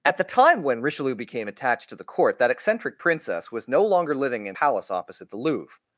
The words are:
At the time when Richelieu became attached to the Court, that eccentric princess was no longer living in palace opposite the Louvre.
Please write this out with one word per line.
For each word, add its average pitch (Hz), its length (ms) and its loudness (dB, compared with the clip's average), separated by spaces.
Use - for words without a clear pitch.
At - 140 2
the 190 60 -2
time 262 400 4
when 123 180 0
Richelieu 135 320 -2
became 110 340 -8
attached 120 420 -4
to - 60 -16
the - 80 -18
Court, 123 360 0
that 120 100 4
eccentric 208 480 -2
princess 110 540 -2
was 113 160 -8
no 147 180 4
longer 175 300 2
living 123 320 -2
in 95 80 -10
palace 104 420 -2
opposite 92 380 -8
the 101 80 -12
Louvre. 123 420 -4